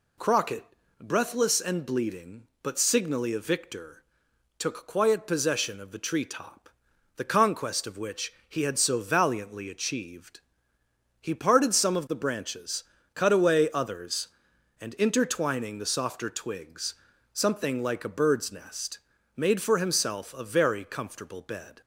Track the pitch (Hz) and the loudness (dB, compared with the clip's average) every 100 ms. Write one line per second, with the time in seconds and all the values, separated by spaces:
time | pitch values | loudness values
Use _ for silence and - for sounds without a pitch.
0 | _ _ - 226 - 117 - _ _ _ | _ _ 2 2 2 -8 -10 _ _ _
1 | 110 185 240 240 226 - 180 180 131 127 | 0 0 0 0 2 2 0 -4 0 0
2 | 113 92 85 110 - _ 139 - - 240 | 0 -4 -14 -18 -20 _ -6 0 2 2
3 | 175 131 120 110 104 175 - 95 80 - | 2 -2 -2 -4 -2 -4 -4 -14 -14 -20
4 | _ _ _ _ _ _ 156 - - 190 | _ _ _ _ _ _ -6 -6 -6 2
5 | 220 214 - 160 156 139 - 98 98 110 | 4 4 0 0 2 0 -2 -6 -12 -8
6 | - 165 127 - - - - _ _ _ | -2 -2 -2 -10 -14 -20 -20 _ _ _
7 | _ - 127 202 220 156 123 104 113 98 | _ -10 0 4 4 2 -4 -4 -6 -8
8 | 107 98 - _ _ 160 143 135 - 123 | -8 -6 -10 _ _ -2 0 2 2 2
9 | 101 165 170 113 101 104 98 92 - 131 | 2 4 4 2 -6 -10 -10 -6 -4 -4
10 | 87 87 - - _ _ _ _ _ _ | -8 -16 -18 -20 _ _ _ _ _ _
11 | _ _ - 156 170 254 262 - 190 180 | _ _ -6 0 6 6 6 4 2 0
12 | 147 139 139 117 90 90 85 - - _ | -2 -2 -2 -2 -6 -10 -8 -10 -10 _
13 | _ - 196 202 175 160 156 143 120 87 | _ 0 4 6 6 6 4 2 -2 -6
14 | 87 - - _ _ _ _ _ 113 - | -6 -6 -8 _ _ _ _ _ -12 0
15 | 214 240 247 - 151 131 110 104 104 - | 2 4 2 0 0 0 -4 -6 -4 -2
16 | 127 - 113 - 123 95 78 82 - - | -2 -4 -6 -6 -8 -8 -10 -8 -8 -10
17 | _ _ _ - 208 214 143 127 123 117 | _ _ _ 0 0 2 -2 -2 -2 -4
18 | 110 95 151 127 - 95 - - - - | -6 0 2 2 -2 -12 -14 -10 -10 -12
19 | _ _ _ - 165 208 - 208 185 160 | _ _ _ -2 0 2 2 0 2 0
20 | 117 101 - 135 110 139 147 104 95 - | -2 -4 -10 -14 0 4 4 2 -6 -8
21 | 110 - 95 92 - 104 78 - | -10 -12 -14 -14 -10 -10 -10 -20